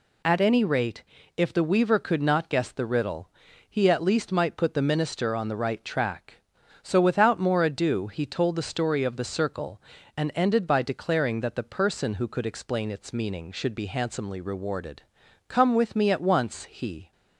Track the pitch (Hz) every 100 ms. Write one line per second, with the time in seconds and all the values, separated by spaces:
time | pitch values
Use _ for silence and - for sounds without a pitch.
0 | _ _ 165 175 202 247 196 139 120 -
1 | _ - - - 175 - 156 208 226 214
2 | - 160 147 151 - 131 123 - 117 120
3 | 104 80 87 _ - - _ 214 190 160
4 | 170 220 - 185 170 - 165 - 143 151
5 | 160 - 117 113 110 107 117 110 - -
6 | 113 87 - - _ _ _ - - 185
7 | 180 185 220 208 185 180 160 143 170 107
8 | 101 - 143 - 175 165 - - 160 151
9 | 127 123 123 - 156 - 73 101 - -
10 | - - 151 - 190 220 175 139 127 131
11 | - 160 135 113 117 - 113 - 196 -
12 | 123 101 120 - 113 - - 120 107 101
13 | - 117 107 90 82 - 131 107 101 127
14 | 120 - 101 95 90 98 98 95 82 69
15 | _ _ _ _ _ 240 254 233 233 214
16 | 208 190 180 165 120 - - - 117 80
17 | 92 _ _